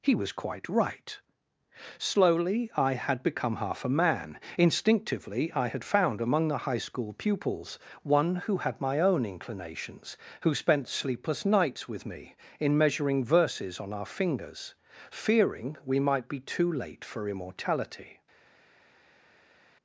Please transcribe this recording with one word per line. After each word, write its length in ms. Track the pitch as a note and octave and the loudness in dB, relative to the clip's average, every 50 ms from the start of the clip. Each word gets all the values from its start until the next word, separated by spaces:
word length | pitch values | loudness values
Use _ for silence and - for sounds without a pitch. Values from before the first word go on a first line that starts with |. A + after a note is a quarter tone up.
| - | 4
He 120 | C#4 B3+ | 4 2
was 160 | B2+ G2+ F#2+ | 4 2 -4
quite 360 | - - - G2+ E2 F#2+ - | -4 -6 -6 -6 -6 -6 -6
right. 520 | - F3+ A3+ F3+ G#2+ - - _ - - - _ _ _ _ _ _ _ _ _ _ _ - - - - | -2 0 0 0 0 -2 -8 _ -14 -14 -14 _ _ _ _ _ _ _ _ _ _ _ -20 -18 -18 -12
Slowly 720 | - - - - G#3 F#3 F3 E3 E3 E3+ F3+ G#3 A#3 A#3+ A3 - | -8 -6 0 4 6 6 6 6 4 2 0 0 0 -2 -2 0
I 180 | - C#3 C3+ C3 | 0 2 2 0
had 280 | B2+ - - C3+ B2 | 0 0 -2 -2 0
become 360 | - - - - - A#2+ A2 | 0 -2 -2 0 -2 -2 0
half 280 | - A2+ F#2+ - - - | -2 -2 -4 -4 -4 -2
a 40 | B2 | 0
man. 500 | C3+ D#3 F3 E3+ C3 F#2 D2+ D#2 D2+ - - - - | 2 4 4 2 2 0 -4 -10 -12 -14 -16 -8 2
Instinctively 920 | - F3 E3+ - - - G#3+ A3+ G#3+ A3+ - B2+ G2 - G#2 G2 A#2 D3+ E3 - | 4 4 4 4 4 4 4 4 4 2 -4 -6 -4 -4 -6 -2 -2 -2 0 0
I 140 | D3 B2 | -2 -2
had 180 | A#2+ - B2+ | 0 -2 -6
found 380 | - - - G3+ F#3 D3 A2 G2+ | -2 0 2 4 4 2 2 0
among 260 | A#2 A#2 C#3 D#3 E3 | 0 2 2 2 2
the 220 | D#3 D3 B2 - C#3 | 0 0 -2 -2 -2
High 100 | B2+ A2+ | -2 -2
School 340 | - - - B2+ A2+ G#2+ | -4 -4 -6 -6 -6 -6
pupils 680 | G#2+ - - G#3 G#3 G3 - B2+ G2+ E2 E2 - - - - - - - | -8 -4 0 0 0 0 0 -4 -4 -4 -8 -12 -14 -16 -18 -20 -20 -12
one 340 | _ C#3+ C#3+ C#3+ D3+ E3+ F3+ F3+ - | _ 2 4 4 4 2 0 -2 0
who 120 | - G3+ D3+ | -2 -2 0
had 220 | - C3+ A#2 - | 0 -2 -4 -2
my 200 | C#3 C3+ C3+ D3 | -2 -2 0 2
own 240 | F3 G3 F#3 D3 A#2 | 4 4 4 2 0
inclinations, 920 | G#2 F#2 E2+ - - A2 G2 F2 E2 E2 - - - - - - - - _ - - - - | -2 -4 -8 -8 -8 -8 -8 -8 -8 -8 -10 -10 -12 -14 -16 -16 -18 -18 _ -18 -20 -18 -2
who 120 | - D#3+ C#3+ | -2 -2 0
spent 340 | - - - D3+ C#3+ B2+ | 2 2 2 2 2 2
sleepless 580 | - - - - C#3 B2 A#2 - - D3+ - - | -6 -8 -6 -4 -4 -4 -4 -2 -4 -4 0 2
nights 440 | G3 G#3+ G3+ F3 C#3 - - - - | 2 4 4 4 2 -2 -8 -10 -8
with 160 | A2 G2 - | -8 -8 -6
me 300 | G2+ F2+ D2+ C#2+ - - _ - - - _ | -8 -10 -10 -14 -16 -20 _ -20 -20 -6 _
in 180 | D#3 C#3+ D3 | 2 4 4
measuring 480 | D3+ D#3 D3+ C#3 - D3 C#3 C#3 C#3 B2 | 6 4 4 2 2 0 2 2 2 2
verses 540 | A2+ D3+ F3 E3+ C#3 - - G#2 F#2 F2 - | 4 4 4 4 4 0 -6 -8 -8 -8 -8
on 120 | G2+ G2 | -8 -6
our 160 | G#2 G2+ G#2 | -6 -6 -6
fingers, 680 | - - - F#3+ F3+ D3 G2+ E2+ D2+ E2 - - - - _ _ _ - - - - | -8 -4 -2 0 0 0 -2 -4 -8 -12 -14 -16 -16 -18 _ _ _ -20 -20 -20 -16
fearing 680 | - - - - A3+ A#3 G3 B2+ D#2+ - G#2 C3+ D#3 - - | -16 -4 0 2 4 4 4 2 0 -4 -8 -8 -8 -8 -4
we 160 | C3 C3+ C#3 | 0 0 2
might 300 | C#3 C#3+ C#3 C3 A#2+ _ | 4 2 2 0 -2 _
be 100 | C#3+ C3+ | -8 -8
too 320 | - - - - E3+ F3 | -8 -8 -2 0 0 0
late 320 | E3 C3+ F#2 D#2 - _ - | 0 -2 -6 -6 -10 _ -16
for 240 | - - A#2 G#2 | -10 -8 -4 -4
immortality. 960 | G#2 G2+ F#2+ F2+ F#2 - - - - E3 C#3 A2 - - - - - - _ _ _ _ _ _ _ _ _ _ _ _ _ _ _ _ _ _ _ _ _ _ _ _ _ _ _ _ _ _ _ _ _ | -4 -4 -4 -6 -8 -10 -8 -4 -2 -2 -2 -2 -6 -10 -18 -18 -20 -20 _ _ _ _ _ _ _ _ _ _ _ _ _ _ _ _ _ _ _ _ _ _ _ _ _ _ _ _ _ _ _ _ _